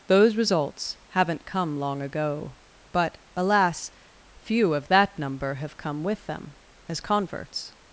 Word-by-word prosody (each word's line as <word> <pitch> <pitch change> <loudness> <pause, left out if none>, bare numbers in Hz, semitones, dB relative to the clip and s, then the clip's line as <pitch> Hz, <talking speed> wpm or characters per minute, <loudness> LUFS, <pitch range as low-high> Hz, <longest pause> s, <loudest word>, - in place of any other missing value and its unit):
Those" 210 +4 +7
results" 190 -11 0
haven't 175 -4 +1
come 175 -7 -2
long 140 0 -3
ago; 145 -1 -4 0.4
but, 175 -2 +1 0.2
alas! 185 -2 +3 0.5
few 220 -7 +2
of 145 -1 -2
that 200 -1 +6
number 135 -1 -4
have 150 +2 -9
come 150 0 -6
with 205 +3 -3
them, 150 -1 -9 0.3
as 165 -2 -4
converts. 205 -4 -3
165 Hz, 135 wpm, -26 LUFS, 145-195 Hz, 0.5 s, Those